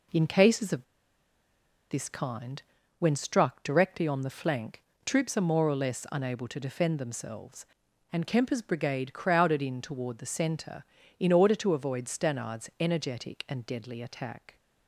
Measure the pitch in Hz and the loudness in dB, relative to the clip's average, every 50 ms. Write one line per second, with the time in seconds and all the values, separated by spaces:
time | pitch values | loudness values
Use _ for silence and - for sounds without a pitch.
0 | _ _ - 165 160 151 - 196 196 226 226 - 226 180 170 127 - _ _ _ | _ _ 2 2 2 4 6 8 8 8 6 4 -2 -4 -4 -6 -6 _ _ _
1 | _ _ _ _ _ _ _ _ _ _ _ _ _ _ _ _ _ _ - 139 | _ _ _ _ _ _ _ _ _ _ _ _ _ _ _ _ _ _ -6 -6
2 | - - - - 151 131 117 110 - 123 135 - _ _ _ _ _ _ _ _ | -6 -8 -6 -6 -6 -6 -6 -8 -10 -10 -12 -12 _ _ _ _ _ _ _ _
3 | 175 160 147 - - - - 202 160 127 - - _ - 139 160 190 - - - | 2 2 2 2 -2 2 4 4 4 4 0 -8 _ 2 4 4 4 4 0 -4
4 | 175 156 139 135 131 135 - - - 170 147 120 110 113 - - _ _ _ _ | -2 -2 -2 -2 -4 -6 -8 -4 -2 -2 -2 -2 -6 -10 -14 -20 _ _ _ _
5 | _ - - 269 277 - - 220 180 165 160 160 160 151 143 135 135 131 117 - | _ 0 0 0 0 0 -2 0 2 2 4 4 4 2 2 0 -2 -2 -4 -6
6 | - - - 143 131 127 123 117 127 117 - 139 123 131 - - 170 165 160 143 | -10 -8 -6 -4 -4 -4 -4 -6 -8 -8 -8 -8 -8 -8 -2 0 0 0 0 -2
7 | 131 120 117 - - - 110 104 92 - - - - _ _ _ _ _ _ _ | -4 -8 -8 -10 -10 -10 -12 -12 -14 -16 -18 -20 -20 _ _ _ _ _ _ _
8 | _ _ - 170 170 - - 233 262 - 294 240 - - 180 151 160 143 139 131 | _ _ -4 -4 -2 2 2 2 2 2 -2 -4 0 -4 -2 0 0 0 0 -2
9 | 131 131 _ - - 196 175 170 175 165 156 139 139 135 127 127 - - 147 123 | -4 -6 _ -4 2 4 6 6 6 4 4 0 0 -4 -4 -6 -8 -8 -8 -6
10 | 123 123 120 - - - - - 165 160 160 151 - - - - - _ _ _ | -6 -6 -6 -8 -10 -10 -4 -2 -2 -2 -2 -4 -6 -12 -14 -14 -16 _ _ _
11 | - _ _ _ 185 180 180 175 190 208 220 - - 202 165 139 135 139 127 123 | -20 _ _ _ 4 6 8 8 8 6 6 2 2 0 0 0 0 -4 -4 -4
12 | 123 - - - - 156 143 127 117 113 113 113 - - _ _ 165 170 170 160 | -6 -6 -4 -2 0 0 0 -2 -6 -6 -8 -10 -12 -16 _ _ 0 0 0 0
13 | - 143 123 123 - 131 - _ - - 143 127 117 - 123 117 110 123 120 117 | -2 -6 -8 -8 -10 -12 -12 _ -8 -8 -8 -8 -6 -8 -8 -8 -8 -10 -12 -10
14 | 120 123 - - 135 117 113 - _ - _ _ _ _ _ _ _ | -12 -12 -10 -10 -10 -10 -10 -14 _ -20 _ _ _ _ _ _ _